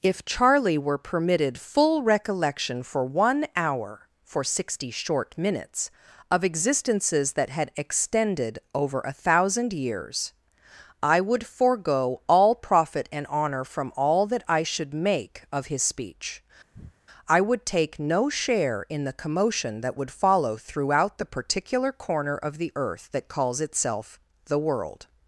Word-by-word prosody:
If 190 0 +1
Charlie 250 - +5
were 145 0 -1
permitted 165 -3 0
full 305 +1 +3
recollection 185 - 0
for 130 +1 -3
one 220 - +2
hour, - - -2
for - - -4
sixty - - -2
short - - -3
minutes, - - -3 0.4
of 180 +1 +3
existences 190 - +2
that - - 0
had 150 0 -4
extended 145 - 0
over 140 -2 -1
a 135 - -6
thousand 190 - +3
years, 130 -8 -4 0.7
I 160 +3 +6
would 230 +5 0
forego 155 - +1
all 195 +7 +8
profit 160 -8 +1
and 145 -1 -6
honor 150 -3 -2
from 135 -2 -6
all 155 +9 +4
that 245 +1 -3
I 160 -1 +3
should 150 -2 -3
make 165 - -2
of 140 -2 -4
his 140 -5 -2
speech. - - -3 0.8
I 160 +2 +6
would 235 +4 +1
take 160 -3 -1
no 170 - +1
share 195 - 0
in 150 -2 -4
the 135 -1 -5
commotion 155 - -1
that 125 +2 -4
would 140 -2 -6
follow 190 - +2
throughout 145 - 0
the - - -6
particular 255 +7 -1
corner 150 - -3
of 150 +1 -7
the 170 -1 -4
earth - - -5
that - - -5
calls 130 +1 -1
itself 155 - -2 0.2
"the 145 - 0
world." 155 +1 -3
160 Hz, 145 wpm, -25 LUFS, 140-205 Hz, 0.8 s, all